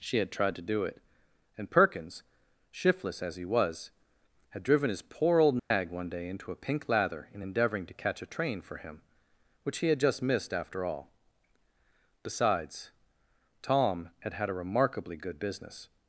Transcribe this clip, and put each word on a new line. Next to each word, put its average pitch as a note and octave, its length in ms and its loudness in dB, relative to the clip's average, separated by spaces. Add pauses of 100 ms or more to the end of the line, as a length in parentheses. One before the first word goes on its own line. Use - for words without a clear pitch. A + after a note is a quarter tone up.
she - 160 -2
had G2 140 0
tried G2 240 0
to - 60 -10
do G#2 220 -2
it, - 160 -4 (580)
and G#2+ 120 -8
Perkins, B2 540 2 (480)
shiftless - 500 0
as E2+ 140 -4
he F2+ 100 -8
was, F#2 460 0 (580)
had G2 140 -10
driven C#3 260 4
his F#2+ 140 -4
poor E3+ 360 2
old D3+ 160 6
nag F#2+ 360 0
one F2 180 -6
day F2 180 -6
into F#2+ 240 -8
a E2+ 100 -10
pink D3 280 -4
lather F#2 440 2
in G2+ 80 -12
endeavoring G2+ 460 0
to - 80 -16
catch - 280 -4
a - 100 -12
train B2 300 -4
for E2 160 -12
him, D#2 240 -12 (640)
which - 160 -4
he E3+ 80 0
had D3 120 4
just C3+ 220 2
missed B2+ 320 0
after F#2 320 -4
all. D2+ 240 -4 (1120)
Besides, G2 680 0 (720)
Tom G2+ 480 2 (120)
had G#2+ 120 -6
had G#2 160 -2
a G2 40 -4
remarkably F#2 640 0
good D#2 200 -8
business - 520 -8 (180)